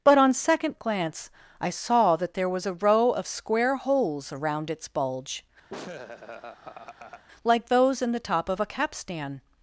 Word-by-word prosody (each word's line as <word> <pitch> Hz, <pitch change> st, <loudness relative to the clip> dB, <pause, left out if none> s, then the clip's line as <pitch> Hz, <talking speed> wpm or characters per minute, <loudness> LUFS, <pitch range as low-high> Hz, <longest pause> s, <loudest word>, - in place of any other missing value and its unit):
But 285 Hz, -1 st, +9 dB
on 270 Hz, -1 st, +7 dB
second 315 Hz, +2 st, 0 dB
glance 185 Hz, -8 st, -4 dB, 0.3 s
I -, -, -2 dB
saw 225 Hz, -1 st, +3 dB
that 175 Hz, +1 st, -5 dB
there 185 Hz, 0 st, -1 dB
was 185 Hz, +1 st, -4 dB
a 195 Hz, -, -3 dB
row 210 Hz, +6 st, +4 dB
of 185 Hz, -, -5 dB
square 235 Hz, +5 st, 0 dB
holes 245 Hz, -, -1 dB
around 155 Hz, +2 st, -4 dB
its 160 Hz, -, -8 dB
bulge, 130 Hz, 0 st, -5 dB, 2.0 s
like 235 Hz, 0 st, +3 dB
those 255 Hz, +1 st, +4 dB
in 245 Hz, -, 0 dB
the 235 Hz, -, -1 dB
top 170 Hz, -6 st, -2 dB
of 190 Hz, +2 st, -3 dB
a 210 Hz, -, +1 dB
capstan. 170 Hz, -, -6 dB
210 Hz, 155 wpm, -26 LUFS, 165-250 Hz, 2.0 s, But